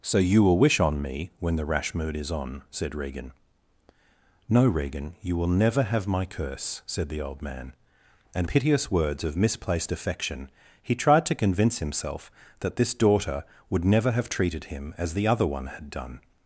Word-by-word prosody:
"So 110 - +1
you 95 +3 +6
will 90 -4 +6
wish 145 +2 +6
on 75 -2 +2
me 70 +5 -6
when 85 -2 -1
the 75 - -3
rash 75 -1 -1
mood 80 -2 -4
is 75 +1 -5
on," 70 -4 -6
said - - -5
Regan. 70 -2 -8 1.2
"No, 120 +3 +6
Regan, 75 - -3
you 90 -4 -3
will 85 0 -1
never 110 +10 +3
have 110 -3 -2
my 95 -1 0
curse," 70 -7 -6
said - - -3
the 75 0 -5
old 70 0 -9
man, 65 -3 -10 0.6
and 90 -2 -2
piteous 140 - +2
words 75 -4 0
of 80 0 -3
misplaced 90 -4 0
affection 65 +1 -5 0.3
he 120 - -1
tried 150 +5 +5
to - - -1
convince 105 +4 +3
himself 75 -2 -5 0.3
that - - -4
this 120 0 +2
daughter 105 - +2 0.3
would 90 -2 0
never 110 +6 +4
have 120 -1 -2
treated 90 -4 -1
him 75 +3 -10
as 85 -2 -4
the 100 +2 0
other 115 +1 +3
one 70 -2 -6
had 70 +2 -12
done. 60 -1 -10
85 Hz, 185 wpm, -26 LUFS, 75-110 Hz, 1.2 s, you